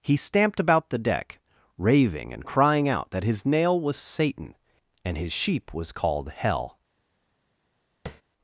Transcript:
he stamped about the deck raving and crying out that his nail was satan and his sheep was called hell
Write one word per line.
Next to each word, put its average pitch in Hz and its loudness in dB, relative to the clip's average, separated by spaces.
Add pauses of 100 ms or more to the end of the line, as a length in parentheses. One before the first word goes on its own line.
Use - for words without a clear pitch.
he 143 2
stamped 202 0
about 160 2
the 123 -2
deck 110 -4 (380)
raving 90 2
and 62 -12
crying 143 2
out 110 -2
that 92 -2
his 110 0
nail 165 2
was 143 -4
satan - -4 (480)
and 87 -2
his 82 -4
sheep - -2
was 80 -6
called 73 -2
hell 71 -4 (1700)